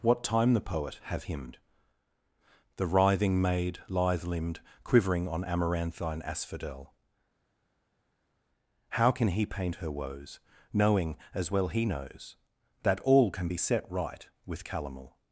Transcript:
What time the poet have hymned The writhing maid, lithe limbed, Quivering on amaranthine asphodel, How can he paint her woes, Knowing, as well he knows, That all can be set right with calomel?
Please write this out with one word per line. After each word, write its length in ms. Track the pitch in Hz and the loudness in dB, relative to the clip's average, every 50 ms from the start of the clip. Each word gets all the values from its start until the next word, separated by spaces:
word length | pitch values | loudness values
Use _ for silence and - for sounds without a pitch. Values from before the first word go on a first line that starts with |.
What 220 | - 113 120 120 - | 6 4 2 2 2
time 320 | - 113 113 117 123 123 | 0 2 4 6 6 4
the 120 | 107 - | 4 2
poet 320 | - 90 80 73 71 - - - | 0 -4 -2 -2 -4 -8 -10 -8
have 220 | - 87 78 - | -6 -6 -6 -4
hymned 340 | - 82 71 65 62 - - _ _ _ _ _ _ _ _ _ _ _ _ _ _ _ _ _ _ _ _ _ _ _ | -6 -6 -6 -6 -10 -14 -18 _ _ _ _ _ _ _ _ _ _ _ _ _ _ _ _ _ _ _ _ _ _ _
The 100 | - 98 | -4 -2
writhing 540 | 82 90 95 95 98 98 90 101 95 95 92 | 2 4 6 6 6 4 4 2 2 2 2
maid, 380 | 92 90 90 90 87 90 87 - - - | 2 2 2 0 0 -2 -4 -8 -10 -4
lithe 340 | 92 90 90 92 90 85 - | 0 2 2 2 2 0 -2
limbed, 380 | 87 87 82 82 85 82 - - - - _ - | -4 -4 -2 -2 -4 -4 -6 -12 -20 -20 _ -2
Quivering 420 | - 127 120 98 95 90 87 85 | 4 4 4 6 4 0 0 0
on 160 | 78 80 82 92 | -4 -4 -4 -4
amaranthine 800 | - 87 87 85 85 87 85 85 82 - - 90 80 78 80 | -2 -2 0 0 0 0 0 -2 -4 -4 -4 -4 -4 -4 -6
asphodel, 720 | - 76 80 - - - - 78 82 76 67 67 71 - _ _ _ _ _ _ _ _ _ _ _ _ _ _ _ _ _ _ _ _ _ _ _ _ _ _ _ _ _ _ _ _ _ _ _ _ _ _ _ _ | -6 -8 -8 -8 -8 -10 -10 -8 -8 -8 -8 -10 -14 -18 _ _ _ _ _ _ _ _ _ _ _ _ _ _ _ _ _ _ _ _ _ _ _ _ _ _ _ _ _ _ _ _ _ _ _ _ _ _ _ _
How 200 | - 117 117 123 | -2 2 2 2
can 200 | 127 - 123 101 | 4 4 0 2
he 140 | 85 104 107 | 2 0 -2
paint 320 | - - 98 95 90 85 | -2 -2 -4 -2 -4 -4
her 140 | - 90 80 | -4 -6 -6
woes, 480 | 73 71 69 67 67 69 71 - - - _ _ _ - _ _ | -6 -6 -6 -8 -8 -10 -14 -16 -18 -20 _ _ _ -20 _ _
Knowing, 460 | - 104 104 107 104 98 85 80 76 - - - - | 0 2 4 4 4 2 2 -2 -4 -8 -14 -8 -6
as 160 | 95 90 82 | -6 -4 0
well 200 | 98 98 92 87 | 0 0 0 0
he 160 | 80 113 117 | 0 0 0
knows, 500 | 107 82 69 69 67 - - - - - _ _ _ _ _ _ _ _ _ - | 0 -2 -4 -6 -10 -14 -16 -18 -18 -20 _ _ _ _ _ _ _ _ _ 0
That 160 | 101 95 - | 0 0 2
all 320 | - 131 135 135 123 98 | 2 4 6 6 6 4
can 160 | - 92 90 | 0 -4 -4
be 120 | 82 90 | -4 -2
set 300 | 85 - - 123 110 - - | -4 -2 -2 -2 -2 -2 -4
right 360 | 90 92 85 65 - - - - _ _ _ | -4 -4 -4 -4 -6 -12 -18 -20 _ _ _
with 160 | 92 85 78 - | -10 -8 -8 -8
calomel? 500 | - - 82 73 73 67 65 65 62 _ _ _ _ | -8 -6 -6 -6 -6 -10 -12 -14 -18 _ _ _ _